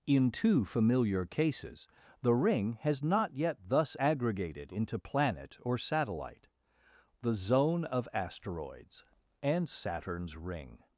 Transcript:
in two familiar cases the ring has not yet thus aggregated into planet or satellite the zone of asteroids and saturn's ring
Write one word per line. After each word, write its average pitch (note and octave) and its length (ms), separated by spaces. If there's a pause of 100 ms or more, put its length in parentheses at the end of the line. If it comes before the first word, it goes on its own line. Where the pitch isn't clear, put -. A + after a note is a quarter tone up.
in C3 260
two E3 360
familiar A2 600
cases - 640 (340)
the A#2+ 140
ring A#2+ 460
has C#3+ 220
not F#3 320
yet D3 300
thus C#3 340
aggregated G2+ 760
into G#2+ 260
planet G2+ 680
or A#2+ 160
satellite A2 720 (760)
the A#2 80
zone C3+ 540
of B2+ 260
asteroids E2 920 (400)
and D#3+ 240
saturn's F2 680
ring D#2 480 (140)